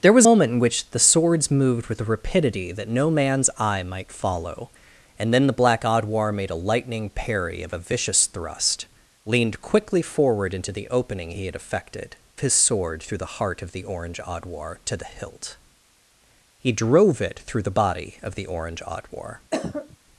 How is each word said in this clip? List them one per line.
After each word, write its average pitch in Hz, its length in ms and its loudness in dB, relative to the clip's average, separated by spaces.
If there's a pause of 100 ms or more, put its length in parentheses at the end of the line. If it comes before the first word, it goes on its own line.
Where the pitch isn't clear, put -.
There 185 120 8
was 233 140 10
moment 185 280 6
in 120 60 4
which - 320 2
the 123 80 -2
swords 165 500 4
moved 131 380 2
with 110 120 -6
a 113 60 -2
rapidity 107 680 0
that 104 160 -8
no 131 220 2
man's 135 480 2
eye 101 240 0
might 92 280 -10
follow, 87 600 -6 (480)
and 113 160 0
then 135 120 6
the 135 60 2
Black 120 300 4
Odwar 110 520 0
made 98 160 -4
a 85 60 -6
lightning 110 540 -4
parry 87 520 -4
of 85 120 -8
a 87 40 -8
vicious - 480 0
thrust, - 600 -6 (400)
leaned 113 340 2
quickly 214 400 0
forward 107 540 0
into 95 180 -6
the 101 160 -8
opening 104 440 -4
he 95 140 -8
had 87 100 -6
effected, - 600 -8 (240)
his 139 140 0
sword 82 480 0
through - 160 -8
the 90 180 -10
heart 98 260 -4
of 90 100 -12
the 92 120 -8
Orange 87 420 -8
Odwar 85 600 -10
to 117 100 -4
the 85 100 -12
hilt - 500 -14 (1040)
he 127 120 2
drove 135 480 4
it - 240 -4
through 110 160 -2
the 101 80 -2
body 92 520 0
of 101 120 -10
the 98 120 -8
Orange 82 360 -8
Odwar. - 580 -12 (800)